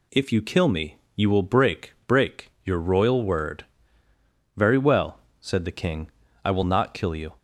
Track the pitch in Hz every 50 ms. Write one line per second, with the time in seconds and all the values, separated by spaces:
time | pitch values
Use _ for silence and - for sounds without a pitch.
0 | _ _ - 135 139 - 120 107 107 - - 185 180 151 95 80 78 76 - _
1 | _ _ _ - 104 101 104 101 92 95 - 127 135 110 85 - - - _ _
2 | _ - 120 135 123 - - - - _ _ _ _ 95 90 85 82 90 92 92
3 | 104 120 127 123 113 98 90 78 76 76 78 - - _ _ _ _ _ _ _
4 | _ _ _ _ _ _ _ _ _ _ _ 98 104 107 127 135 131 147 135 101
5 | 78 78 - - _ _ _ _ - - - 95 82 92 - - - 87 80 78
6 | 78 - _ _ _ _ _ _ _ 98 95 92 92 90 92 101 - - - -
7 | - 90 80 78 78 78 - _